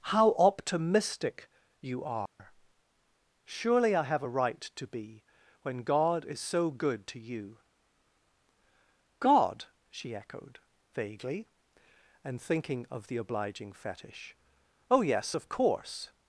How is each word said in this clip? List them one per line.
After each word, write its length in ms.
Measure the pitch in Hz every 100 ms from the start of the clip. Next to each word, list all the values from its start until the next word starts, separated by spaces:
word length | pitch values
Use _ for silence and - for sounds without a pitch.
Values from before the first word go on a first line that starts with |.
"How 280 | - 214 220 -
optimistic 1080 | 185 - - 175 165 202 - - 139 - - _ _ _
you 240 | 135 127
are!" 500 | - 113 98 _ 95 - _ _ _ _ _ _ _ _
"Surely 500 | - - 233 240 226
I 60 | 185
have 220 | 139 151
a 60 | 131
right 300 | 131 123 -
to 260 | - - 127
be, 340 | 117 107 110 _ _ _ _
when 220 | - 127
God 420 | 117 147 160 170
is 160 | - 131
so 300 | - 175 165
good 340 | 127 151 113
to 140 | 98 123
you." 400 | 113 117 101 110 _ _ _ _ _ _ _ _ _ _ _ _ _ _ _ _
"God," 460 | - 285 98 - - _ _
she 240 | - 123
echoed, 440 | 107 - - - - _ _ _
vaguely, 500 | - 104 107 123 180 220 _ _ _ _ _ _ _
and 180 | 139 127
thinking 460 | - 160 - 127 120
of 180 | 127 -
the 100 | 120
obliging 560 | 113 113 104 101 101
fetish. 600 | 98 107 92 - - - - _ _ _ _ _
"Oh 120 | 254
yes, 340 | 170 107 -
of 160 | 165 -
course. 640 | - 226 101 - - - _